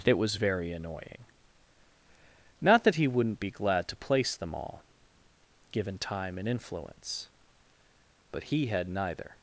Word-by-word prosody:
It 125 0 +7
was 110 -1 +1
very 95 -4 0
annoying. 80 -2 -11 1.4
Not 225 +5 +8
that 215 -7 +7
he 155 -3 +4
wouldn't 120 -5 +1
be 100 -1 -4
glad - - +1
to - - -6
place 135 -3 +2
them 80 -2 -8
all, - - -10 0.9
given 95 -2 -3
time 95 -2 -4
and 105 +5 -4
influence; 120 -1 -6 1.0
but - - -7
he 145 -1 +1
had 90 -5 -1
neither. 95 -3 -4
100 Hz, 140 wpm, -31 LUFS, 90-125 Hz, 1.4 s, Not